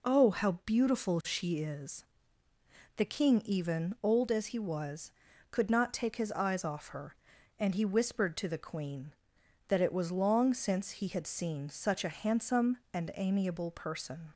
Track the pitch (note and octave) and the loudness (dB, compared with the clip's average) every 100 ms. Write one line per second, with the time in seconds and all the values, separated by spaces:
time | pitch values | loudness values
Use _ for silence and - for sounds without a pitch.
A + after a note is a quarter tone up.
0 | B3 C4+ B3 - G3+ F3 - A3 C4 C4 | 4 6 6 6 0 0 0 2 4 2
1 | - E3+ - - F3 D#3 D#3 D3 C#3 - | 0 -2 -2 -4 -2 -2 -2 -6 -10 -14
2 | - _ _ _ _ _ _ - - - | -18 _ _ _ _ _ _ -20 -18 -4
3 | G#3 - D4 A#3 - F#3+ E3+ E3 E3+ G#3+ | -2 2 4 4 4 0 2 0 -2 -2
4 | G#3 A3+ A#3+ A3 G#3+ A#3 G3+ D3+ D3 - | 2 4 4 0 0 -6 -4 -4 -6 -8
5 | - _ _ - _ - G3+ A#3 A#3+ - | -14 _ _ -20 _ 0 2 2 2 -2
6 | A#3 - G#3+ E3+ G3 F#3+ E3+ D3 - C#3+ | -4 -2 -4 0 0 0 -4 -6 -10 -12
7 | C#3+ - _ - _ _ G3+ F#3 G#3+ G#3 | -12 -16 _ -20 _ _ 0 2 2 2
8 | A#3 - F#3 E3 F#3 D#3 - D#3+ C#3+ C#3 | 0 0 -2 0 -6 -6 -6 -8 -6 -8
9 | D3+ - _ _ _ _ - F#3+ F3+ F3+ | -10 -16 _ _ _ _ 0 2 4 2
10 | E3+ F3+ G3 A3 C4 B3 - F#3 - - | -2 0 4 4 4 2 0 -2 -2 -6
11 | F#3+ F#3 D3+ - E3+ D3+ D3 - - F#3 | -4 -4 -6 -6 -4 -4 -6 -4 -2 -2
12 | D#3+ - G#3+ A3+ - B3 A#3+ B3 _ F3 | -4 -4 -2 0 0 2 2 0 _ -6
13 | E3 - F#3+ G3 F#3 E3+ E3+ - D#3+ D#3 | -6 -4 0 0 0 -2 -6 -6 -8 -8
14 | - D#3 D#3 | -8 -12 -12